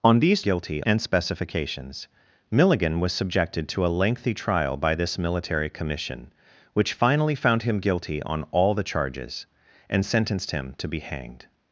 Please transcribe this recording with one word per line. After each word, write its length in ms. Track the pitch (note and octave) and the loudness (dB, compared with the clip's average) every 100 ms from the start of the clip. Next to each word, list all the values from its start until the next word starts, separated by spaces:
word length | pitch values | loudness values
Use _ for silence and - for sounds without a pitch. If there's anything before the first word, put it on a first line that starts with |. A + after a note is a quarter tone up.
On 160 | A#2 A#2 | 6 6
these 220 | D#3+ G3+ | 4 2
guilty 420 | G2+ F2+ - D2+ | 2 0 -2 -2
and 160 | A2 G#2+ | 2 0
specifications, 1080 | - F2+ - E2+ F2 E2+ D2 - C2 - - _ _ _ _ | 2 0 0 -6 -4 -4 -4 -8 -12 -14 -18 _ _ _ _
Milligan 500 | A2+ F#3 A#2+ E2 E2 | 4 6 4 2 2
was 140 | F2+ | 0
subjected 540 | - F#2+ F#2+ E2 - D#2 | 0 0 0 0 -2 -4
to 160 | - F2 | 0 0
a 80 | |
lengthy 400 | E2+ G2 A#2+ B2+ | 2 0 0 -2
trial 420 | G#2+ - F2+ C#2 C2+ | -2 0 0 0 0
by 200 | D#2+ D#2+ | 0 0
this 220 | F2 - | -2 -2
Military 520 | F2 F2 - D#2 D#2 | -2 -2 -2 -2 -2
Commission 640 | - D#2+ D2+ - A#1+ B1+ _ _ - _ | -4 -4 -4 -6 -10 -14 _ _ -20 _
which 200 | - G#2+ | 0 0
finally 400 | - A#2+ D3 D3+ | 2 2 4 2
found 300 | C#3+ B2+ A2+ | 2 2 2
him 160 | A2+ G#2+ | 0 0
guilty 420 | G2 F2+ - D2+ | 0 0 -2 -6
on 200 | - D#2 C#2 | -4 -4 0
all 240 | E2+ F#2+ G#2 | 2 2 0
the 80 | |
charges 640 | F#2 E2 C#2 C2 A#1+ - - _ _ _ _ | -2 -2 -4 -6 -10 -12 -16 _ _ _ _
and 160 | G2 G2 | 0 2
sentenced 460 | A2+ G#2+ G2 - | 0 0 -2 -4
him 240 | D2+ C2 C#2 | -6 -8 -8
to 100 | D#2+ | -6
be 120 | D#2 | -6
hanged. 480 | - C#2+ A#1+ B1 - _ _ | -8 -10 -10 -16 -20 _ _